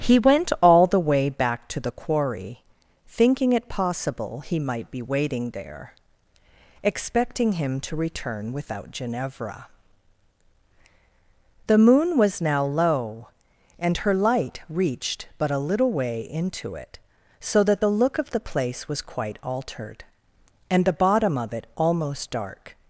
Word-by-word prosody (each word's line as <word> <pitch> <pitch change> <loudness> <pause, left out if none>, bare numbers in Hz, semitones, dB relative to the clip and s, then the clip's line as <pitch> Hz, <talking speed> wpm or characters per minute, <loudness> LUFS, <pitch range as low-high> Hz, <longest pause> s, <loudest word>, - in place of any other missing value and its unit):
He 245 +1 +6
went 275 +8 +5
all 175 +1 +9
the 195 +2 +3
way 140 -4 +2
back 120 -3 -2
to - - -6
the 125 -3 -5
quarry, 145 -3 -4 0.4
thinking 255 +2 +3
it 240 0 -1
possible 180 -5 -4
he 165 +3 -4
might 125 -7 -5
be 125 -2 -8
waiting 130 -2 -2
there, 75 -10 -13 0.9
expecting 235 +2 0
him 135 -6 -3
to 155 - -7
return 120 -9 -5
without 110 -8 -9
Ginevra. 130 +2 -7 2.0
The 215 - +6
moon 270 +9 +7
was 205 -5 +3
now 145 -3 +1
low, 140 -7 -1 0.5
and 175 0 0
her 200 -2 +1
light 220 +5 +1
reached 160 -5 -3
but 150 -1 -1
a 140 - 0
little 205 - +1
way 120 - -3
into 170 +5 -5
it, - - -15 0.4
so 210 -2 +3
that 205 0 +2
the 210 - +3
look 240 +8 +1
of 305 - -3
the 235 - -1
place 125 - -5
was 150 - -3
quite 105 -1 -7
altered, 125 -4 -9 0.7
and 180 0 +4
the 190 - +3
bottom 190 - +2
of 115 -1 -6
it 115 0 -8
almost 160 -4 -1
dark. 105 -6 -9
155 Hz, 145 wpm, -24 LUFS, 125-205 Hz, 2.0 s, all